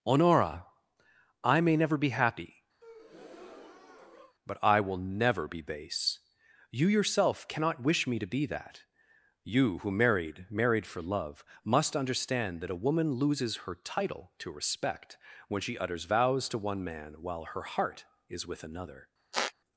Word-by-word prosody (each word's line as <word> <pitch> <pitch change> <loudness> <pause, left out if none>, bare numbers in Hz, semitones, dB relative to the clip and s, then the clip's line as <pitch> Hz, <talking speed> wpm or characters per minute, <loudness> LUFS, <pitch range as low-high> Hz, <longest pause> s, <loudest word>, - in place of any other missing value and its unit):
"Honora!" 130 - +5 0.8
"I 160 - +6
may 165 -2 +5
never 160 0 +3
be 145 -1 +2
happy, 120 -1 -1 1.8
but - - -8
I 105 0 +7
will 95 -3 -2
never 95 -1 0
be 85 -2 -9
base. 75 - -2 0.5
You 145 +9 +2
yourself 205 0 +3
cannot 155 -5 -1
wish 155 0 +3
me 120 -3 -2
to 105 - -4
be 140 +9 -1
that. - - -10 0.6
You, 130 +6 +2
who 100 - -4
married 95 -6 +2
married 115 0 +2
for 90 - -9
love, 85 -5 -5 0.2
must 145 +7 +3
understand 125 - -1
that 90 - -7
a 90 - -5
woman 150 +2 +1
loses 135 -4 -1
her - - -6
title - - -5
to - - -9
respect - - -3 0.3
when 100 -1 -2
she 120 +4 -4
utters 85 -2 -5
vows 125 +6 +3
to 120 - -2
one 100 -3 -4
man 75 -2 -11
while 85 -3 -7
her - - -8
heart - - -3 0.2
is - - -7
with - - -9
another." 85 +3 -12
115 Hz, 150 wpm, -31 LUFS, 90-140 Hz, 1.8 s, I